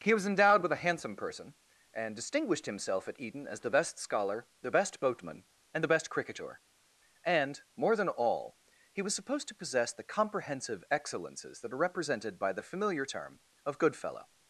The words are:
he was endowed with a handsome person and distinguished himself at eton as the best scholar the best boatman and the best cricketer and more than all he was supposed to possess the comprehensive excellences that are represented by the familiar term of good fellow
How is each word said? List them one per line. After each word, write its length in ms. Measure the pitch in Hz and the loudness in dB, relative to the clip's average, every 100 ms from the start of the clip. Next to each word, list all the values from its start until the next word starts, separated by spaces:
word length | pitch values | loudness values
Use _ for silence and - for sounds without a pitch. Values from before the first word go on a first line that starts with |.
he 120 | 196 | 4
was 100 | 220 | 2
endowed 380 | 190 196 202 208 | 4 6 8 8
with 100 | 170 | 4
a 120 | 147 | 2
handsome 300 | 170 165 120 | 2 0 -4
person 420 | 98 95 76 90 - _ _ _ | -6 -8 -8 -16 -20 _ _ _
and 240 | 113 110 107 | -6 -6 -6
distinguished 480 | - 285 285 160 | -2 -2 2 0
himself 420 | - 101 - 95 - | 0 -6 0 -2 -2
at 140 | - | -8
eton 260 | 113 139 139 | -8 -8 -10
as 140 | 107 | -6
the 100 | 120 | 2
best 280 | 139 165 - | 4 2 -6
scholar 500 | - 120 98 107 - _ | -2 0 0 -2 -8 _
the 100 | 127 | 2
best 260 | 160 196 - | 2 2 2
boatman 460 | 135 120 85 - _ _ _ | 0 0 -8 -14 _ _ _
and 100 | 160 | -2
the 60 | 160 | 4
best 200 | 160 - | 4 4
cricketer 520 | - 123 - 71 - _ _ _ _ _ _ | -4 -4 -8 -10 -12 _ _ _ _ _ _
and 380 | 165 170 139 143 - - | 2 2 2 -4 -14 -2
more 200 | 160 220 | 2 2
than 120 | 180 | 0
all 500 | - 120 82 57 _ _ _ _ | 2 2 2 -4 _ _ _ _
he 80 | - | -6
was 140 | 196 202 | -4 -4
supposed 320 | - 285 - | -2 -4 -4
to 80 | - | -12
possess 360 | 156 127 117 | 0 0 0
the 140 | - - | -4 -4
comprehensive 800 | - 214 202 147 135 - 101 - | 0 0 0 -4 -6 -4 -8 -2
excellences 720 | 147 - 110 78 69 65 65 | -2 0 -6 -6 -10 -14 -12
that 120 | 113 | -8
are 100 | 127 | -2
represented 540 | 180 180 147 117 107 90 | -2 0 -2 -2 -2 -2
by 140 | 98 | -2
the 100 | 95 | -2
familiar 440 | - 180 208 160 | -6 -4 -2 -2
term 360 | 135 98 104 69 _ _ | -4 -6 -10 -14 _ _
of 140 | - 139 | -6 2
good 180 | 156 127 | 2 2
fellow 320 | 82 58 - _ | -6 -8 -14 _